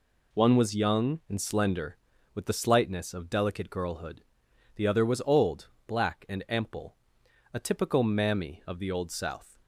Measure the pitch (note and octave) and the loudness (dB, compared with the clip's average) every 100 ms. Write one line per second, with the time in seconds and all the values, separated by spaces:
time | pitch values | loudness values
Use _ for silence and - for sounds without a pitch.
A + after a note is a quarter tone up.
0 | _ _ _ - A#2 B2 A2 G#2 G#2+ A2 | _ _ _ 2 6 6 4 2 2 2
1 | B2 D#3+ _ G2+ - G#2+ G#2 F2 D2+ - | 0 -4 _ -6 -2 0 2 0 -6 -12
2 | _ _ _ - F#2+ - - A#2 E2+ F#2+ | _ _ _ -8 -4 -2 4 4 4 -6
3 | - F#2 E2 G#2 G#2 - F2+ F#2+ F2 E2 | -8 -12 -4 0 0 -2 -8 -4 -6 -6
4 | E2 - _ _ _ _ _ - G#2 G#2 | -10 -14 _ _ _ _ _ -2 0 2
5 | A2+ B2 - D3 G2 D2 - _ - A2+ | 2 0 4 4 4 0 -14 _ -6 -2
6 | G2 - - F#2+ - A2+ A2 D#2+ - _ | -2 -4 -8 -8 -4 -4 -4 -8 -12 _
7 | _ _ _ _ _ A#2+ - G3+ D3 C#3+ | _ _ _ _ _ -10 -4 -2 2 2
8 | A2+ G#2 G#2 G#2 D#2 D#2+ - F2 F#2+ F2+ | 4 2 2 0 -4 -10 -12 -6 -4 -2
9 | F2 - E2+ C2+ - _ | -4 -4 -6 -6 -14 _